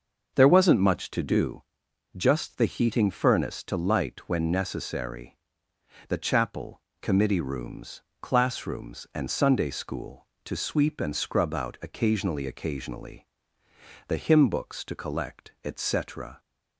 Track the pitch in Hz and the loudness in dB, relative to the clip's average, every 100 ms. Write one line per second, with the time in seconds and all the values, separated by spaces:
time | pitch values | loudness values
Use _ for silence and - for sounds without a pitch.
0 | _ _ _ - 135 180 185 117 98 90 | _ _ _ 6 8 8 6 6 6 2
1 | - - 76 101 69 55 _ _ _ _ | -2 -4 0 2 0 -4 _ _ _ _
2 | _ 95 120 156 - - 113 - 117 123 | _ 0 2 2 -2 -2 -2 2 0 2
3 | 104 - 135 104 65 - - 90 90 107 | 0 2 4 4 2 -6 -6 -2 0 0
4 | 69 - - 87 82 90 92 82 - 73 | 0 -8 -4 -2 0 0 -2 -6 -6 -6
5 | 60 60 60 _ _ _ _ _ _ - | -6 -8 -14 _ _ _ _ _ _ -20
6 | - 90 - 123 113 76 55 - _ _ | -6 -6 0 0 0 -4 -10 -14 _ _
7 | - 98 104 92 67 65 58 55 58 - | 2 4 4 2 -2 -6 -6 -12 -14 -18
8 | _ _ - 123 127 - - 60 57 57 | _ _ -2 0 0 -4 -8 -8 -10 -14
9 | - 80 67 - 139 117 76 - - 67 | -10 -8 -6 0 2 2 0 -4 -8 -8
10 | 53 65 _ _ - 92 - 156 147 - | -8 -14 _ _ -8 -6 -2 0 0 -2
11 | 78 71 - 110 82 78 62 - - - | -6 -6 -2 -2 0 -2 -6 -10 -14 -2
12 | 110 107 95 73 67 - 85 69 64 58 | 0 0 -2 -2 -6 -6 -6 -6 -8 -10
13 | 55 57 _ _ _ _ _ _ - - | -12 -16 _ _ _ _ _ _ -20 -20
14 | - 80 - 156 127 76 - - - - | -6 -4 6 6 6 2 -6 -14 -10 -8
15 | 80 76 69 - - _ 73 - - 90 | -4 -4 -6 -10 -20 _ -10 -6 -2 -2
16 | - - 60 67 _ _ _ | -4 -10 -12 -14 _ _ _